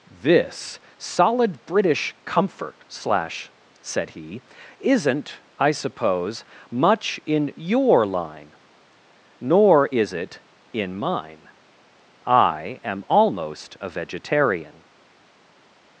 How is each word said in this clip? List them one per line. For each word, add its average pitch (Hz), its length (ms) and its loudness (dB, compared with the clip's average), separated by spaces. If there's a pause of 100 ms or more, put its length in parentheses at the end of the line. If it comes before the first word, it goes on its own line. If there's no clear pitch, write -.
This 107 680 0 (180)
solid 214 680 0
British 175 500 0 (100)
comfort/ - 640 -4
slash - 640 -4 (300)
said - 300 -6
he,' 82 320 -14 (360)
isn't, 151 640 0 (160)
I 143 140 4
suppose, 107 760 -2 (240)
much 170 560 0
in 151 300 -2
your 180 500 2
line. 78 500 -8 (840)
Nor 160 520 4
is 110 200 2
it 90 300 -8 (320)
in 95 220 -4
mine. 85 520 -8 (800)
I 98 580 2
am 98 240 -8
almost 113 720 0
a 98 100 -8
vegetarian. 85 960 -4 (1160)